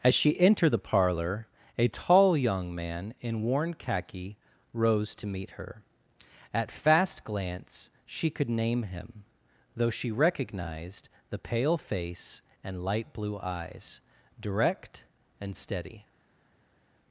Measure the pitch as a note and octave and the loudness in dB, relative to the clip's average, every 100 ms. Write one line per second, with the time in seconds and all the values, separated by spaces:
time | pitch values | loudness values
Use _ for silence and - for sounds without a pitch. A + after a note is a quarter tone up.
0 | C3 - D3+ - F#3 G#3+ E3 A2+ - G2+ | 4 4 2 6 6 6 4 2 2 4
1 | F#2 E2+ E2+ G#2 A2 _ - - A#2 - | 4 2 0 -4 -8 _ -10 0 0 0
2 | - F#3 G3 D#3+ A#2+ F#2+ F2+ F2 E2+ E2+ | 4 6 6 4 2 0 -2 -4 -4 -4
3 | G2+ - A#2+ A2+ A2 C3+ E3+ E3 - F#2+ | -6 -8 -4 -2 0 0 -2 -6 -4 -4
4 | - F#2+ F#2 G#2 _ _ _ A#2 A2+ G#2+ | -4 -10 -10 -12 _ _ _ 0 2 2
5 | G#2+ - G#2 G2 F#2+ - F#2 G#2+ _ _ | 0 -6 -6 -6 -8 -10 -12 -12 _ _
6 | _ _ - - - A2 A2 - D3+ D#3+ | _ _ -20 -20 -6 -4 -4 0 4 4
7 | F#3 - - G2+ F#2 F2+ - - - _ | 4 -4 -6 -2 -2 -4 -8 -14 -14 _
8 | - - D#3+ - B2+ A2+ A2+ A#2+ G#2+ F2+ | -14 -4 -4 -2 0 2 2 0 -4 -8
9 | E2 G#2+ - _ _ _ _ - A#2 - | -10 -16 -20 _ _ _ _ 0 0 0
10 | B2 G#2+ D#3+ - A#2+ G#2 E2+ D#2+ F2 - | -4 2 2 2 -6 -4 -4 -6 -8 -12
11 | - _ _ G#2 - A#2 C#3 E3 - F#2+ | -18 _ _ -10 -2 0 2 0 -2 -4
12 | F2 F2 - - _ _ G2+ F#2 F2+ A2 | -2 -6 -12 -14 _ _ -8 -4 -2 -2
13 | - A2+ G#2 G#2 F#2 F2 E2+ - - - | -4 -6 -6 -4 -4 -6 -8 -8 -10 -10
14 | _ _ _ - G#2 G2 C#3 F#3+ - - | _ _ _ -10 -4 2 2 0 -12 -20
15 | - _ _ _ G2 F#2+ - F#2+ F2 G#2+ | -20 _ _ _ -8 -8 -4 -6 -6 -14
16 | _ _ _ _ _ _ _ _ _ _ | _ _ _ _ _ _ _ _ _ _
17 | _ | _